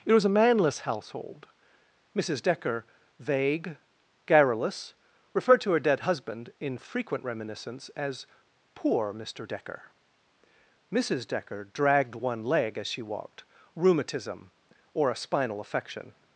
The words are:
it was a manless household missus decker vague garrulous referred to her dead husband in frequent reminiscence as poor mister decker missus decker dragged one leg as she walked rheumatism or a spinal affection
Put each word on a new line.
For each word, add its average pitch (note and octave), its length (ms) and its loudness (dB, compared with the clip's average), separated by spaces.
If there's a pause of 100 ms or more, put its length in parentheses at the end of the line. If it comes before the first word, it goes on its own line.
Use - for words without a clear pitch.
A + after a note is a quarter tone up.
it G#3+ 80 4
was G#3 120 6
a G3+ 40 6
manless G#3 500 4
household C3 680 -8 (680)
missus D#3+ 260 -2
decker C3 460 -2 (340)
vague C#3+ 580 -2 (480)
garrulous C#3+ 680 4 (400)
referred - 280 6
to G#3 100 0
her E3 80 4
dead C#3 220 2
husband B2 580 -4
in C3 180 -6
frequent - 460 -8
reminiscence A2+ 760 -10
as C#3 280 -6 (500)
poor A#2+ 380 0
mister A2 320 -12
decker - 400 -10 (1080)
missus F#3 340 -2
decker G2+ 480 -6
dragged C#3 420 2
one A#2 280 -4
leg B2 340 -2
as G#2 100 -8
she - 140 -8
walked G#2+ 420 -10 (320)
rheumatism B2 760 0 (460)
or C#3+ 160 2
a A2 40 -4
spinal A#2+ 460 -2
affection - 520 -8 (220)